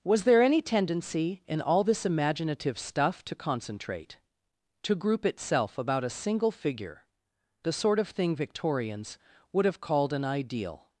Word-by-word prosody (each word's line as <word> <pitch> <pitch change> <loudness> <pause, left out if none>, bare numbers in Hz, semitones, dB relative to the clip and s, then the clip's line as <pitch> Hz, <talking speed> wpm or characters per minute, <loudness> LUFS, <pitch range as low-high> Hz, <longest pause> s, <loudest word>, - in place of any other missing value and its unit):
"Was 210 +3 +3
there 240 -2 +8
any 300 +6 +6
tendency 170 -3 -1
in 155 -1 -3
all 165 +7 +4
this 220 -1 +1
imaginative 150 -5 -1
stuff 150 +5 -1
to 170 - -7
concentrate? 120 -10 -6 0.7
To 210 - +2
group 210 +3 0
itself 195 - 0
about 135 0 -1
a 125 - -2
single 220 - 0
figure, 135 - -6 0.6
the 165 - -1
sort 210 +4 +2
of 215 - 0
thing 175 -4 -1
Victorians 130 -8 -4 0.3
would 195 +2 +3
have 195 -4 +1
called 145 -2 +1
an 140 -2 -2
ideal?" 125 - -5
165 Hz, 155 wpm, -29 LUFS, 140-200 Hz, 0.7 s, there